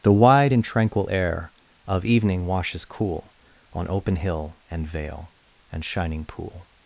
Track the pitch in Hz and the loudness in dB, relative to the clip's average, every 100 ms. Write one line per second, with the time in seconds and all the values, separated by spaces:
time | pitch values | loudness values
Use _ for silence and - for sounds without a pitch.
0 | 104 101 120 139 143 127 110 117 110 104 | 4 6 8 8 6 4 2 0 0 0
1 | 95 95 90 82 82 _ _ _ - 95 | -2 0 0 -4 -8 _ _ _ -4 -2
2 | 101 117 107 92 90 92 85 85 - - | 2 2 2 -2 -2 -2 -4 -8 -10 -4
3 | 104 80 - _ _ _ _ 87 87 98 | -4 -4 -10 _ _ _ _ -8 -4 -2
4 | 107 90 92 80 78 - _ 82 78 80 | -2 -2 -2 -4 -6 -14 _ -8 -6 -6
5 | 73 73 82 _ _ _ _ 80 - 98 | -8 -12 -16 _ _ _ _ -10 -6 -4
6 | 85 78 78 - 85 87 - _ | -4 -6 -10 -12 -12 -14 -20 _